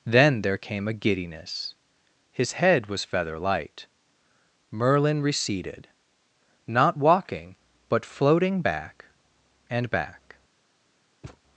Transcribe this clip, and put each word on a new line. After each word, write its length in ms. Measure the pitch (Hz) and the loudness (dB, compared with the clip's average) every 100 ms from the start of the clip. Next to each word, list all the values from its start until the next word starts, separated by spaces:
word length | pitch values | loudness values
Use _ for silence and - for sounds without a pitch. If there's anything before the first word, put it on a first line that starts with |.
Then 360 | - 120 151 120 | 4 6 6 4
there 160 | 98 98 | -2 -4
came 300 | - 104 104 | -4 -6 -4
a 60 | |
giddiness. 800 | 110 110 92 85 80 - - - - _ _ _ _ _ | -2 0 0 -4 -12 -14 -12 -14 -16 _ _ _ _ _
His 200 | - 123 | -4 -4
head 340 | - 180 160 101 | 0 2 2 0
was 160 | 98 | -8
feather 340 | - 95 80 80 | -4 -4 -4 -4
light. 480 | 92 92 - - - _ _ _ _ _ _ _ _ | -2 -2 -4 -16 -20 _ _ _ _ _ _ _ _
Merlin 520 | 107 123 143 147 151 | -2 2 4 2 0
receded, 680 | 143 147 - 95 - - - _ _ _ _ _ _ _ - | -2 -2 -4 -4 -6 -14 -20 _ _ _ _ _ _ _ -2
not 320 | 117 147 147 | 2 2 4
walking 600 | 147 185 - 82 87 95 _ _ _ | 4 4 2 -10 -12 -20 _ _ _
but 160 | 117 | -2
floating 580 | - - 139 165 185 190 | -2 0 4 4 2 0
back 440 | 127 78 78 _ - _ _ _ _ _ _ | -2 -2 -10 _ -20 _ _ _ _ _ _
and 200 | 120 120 | -6 -2
back. 480 | 87 71 - _ - _ _ _ _ _ _ _ _ - - _ | -4 -4 -12 _ -20 _ _ _ _ _ _ _ _ -20 -20 _